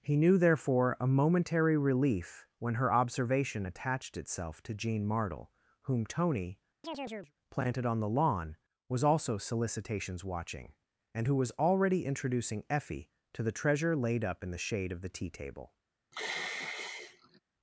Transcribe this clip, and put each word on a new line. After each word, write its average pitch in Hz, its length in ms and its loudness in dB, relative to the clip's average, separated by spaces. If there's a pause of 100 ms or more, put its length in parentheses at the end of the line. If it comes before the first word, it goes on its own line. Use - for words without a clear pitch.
He 147 140 2
knew 175 220 6
therefore 135 600 4
a 123 60 0
momentary 160 720 4
relief 135 720 2 (100)
when 117 180 -2
her 120 160 2
observation 120 760 2
attached 131 500 -6
itself 80 480 -8
to 113 120 -8
Jean 110 300 -2
Martle, 104 440 -2 (320)
whom 117 260 -2
Tony, 117 540 -2 (880)
planted 123 360 -2
on 113 140 0
the 104 100 -2
lawn, 107 460 0 (320)
was 127 160 -2
also 147 340 2
solicitations 104 840 -4
watching 85 500 -8 (420)
and 113 120 -2
who 139 100 2
was 127 180 2
already 185 520 2
introducing 123 680 -2
Effie 78 400 -6 (220)
to 117 100 -6
the 110 80 0
treasure 151 460 2
laid 117 260 0
up 92 220 -4
in 92 60 -4
the 87 60 -4
shade 95 360 -4
of 87 80 -8
the 92 80 -8
tea 90 200 -6
table. 67 460 -12 (1900)